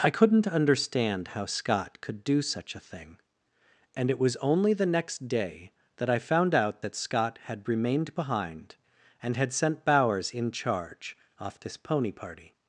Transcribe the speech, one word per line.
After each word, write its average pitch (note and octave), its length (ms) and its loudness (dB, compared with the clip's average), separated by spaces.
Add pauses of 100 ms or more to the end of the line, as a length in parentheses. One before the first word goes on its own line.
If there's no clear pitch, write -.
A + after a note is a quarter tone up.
I F#3 60 4
couldn't G#3+ 400 6
understand B2+ 800 2
how G2+ 160 -6
Scott - 540 -2
could G#2+ 240 -10
do C#3+ 180 2
such - 320 -8
a G2 60 -12
thing, E2 380 -18 (800)
and B2+ 160 0
it B2 80 -2
was B2+ 160 2
only F3+ 380 2
the G3 120 0
next E3 420 -2
day F#2 440 -4 (240)
that A#2+ 120 -2
I A#2+ 120 2
found E3+ 340 0
out G#2+ 300 0
that - 160 -8
Scott A2+ 480 -2
had G#2+ 240 -8
remained A#2+ 440 0
behind G2+ 600 -6 (480)
and A#2+ 140 -2
had C3 160 0
sent D#3 320 -2
Bowers A#2+ 460 4
in A#2+ 200 -2
charge - 640 -6 (220)
off G2+ 220 -10
this - 160 -10
pony C3 340 -2
party. - 440 -16 (140)